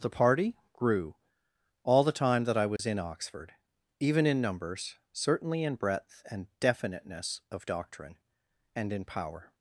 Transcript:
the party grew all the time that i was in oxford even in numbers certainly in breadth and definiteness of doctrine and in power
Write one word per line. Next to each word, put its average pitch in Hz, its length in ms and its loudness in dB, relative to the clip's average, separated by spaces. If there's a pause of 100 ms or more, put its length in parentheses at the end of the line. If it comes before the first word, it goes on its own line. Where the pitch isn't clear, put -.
the 120 80 -4
party 139 480 4 (160)
grew 98 400 0 (720)
all 135 220 6
the 151 80 2
time 123 320 2
that 117 100 0
i 104 100 4
was 104 200 -4
in 107 120 0
oxford 82 540 -8 (480)
even 151 260 2
in 139 140 4
numbers 92 560 -4 (160)
certainly 160 520 -2
in 143 120 -2
breadth - 560 -4
and 95 160 -8 (140)
definiteness 95 800 -2 (100)
of 95 140 -10
doctrine 80 520 -8 (580)
and 104 180 -4
in 98 120 -6
power 80 460 -8 (100)